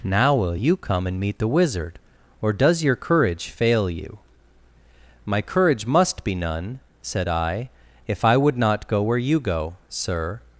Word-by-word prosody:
Now 115 +9 +3
will 90 -11 0
you 150 - +1
come 90 - -3
and 90 +1 -4
meet 100 +2 -4
the 110 - 0
wizard, 115 - 0 0.4
or 110 0 0
does 165 - +3
your 135 -3 +3
courage 145 - +1
fail 115 -5 +1
you?' 80 - -10 1.1
'My 105 0 0
courage 150 - +1
must 180 +6 +3
be 100 -4 -2
none,' 90 +9 -6 0.2
said 95 -3 -4
I, 85 +9 -2 0.4
'if - - -5
I 115 +1 +6
would 140 -1 +3
not 105 -3 +1
go 105 -2 +1
where 115 +3 +1
you 140 +6 +1
go, 85 - -4
sir.' 85 +4 -5
105 Hz, 170 wpm, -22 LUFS, 90-135 Hz, 1.1 s, I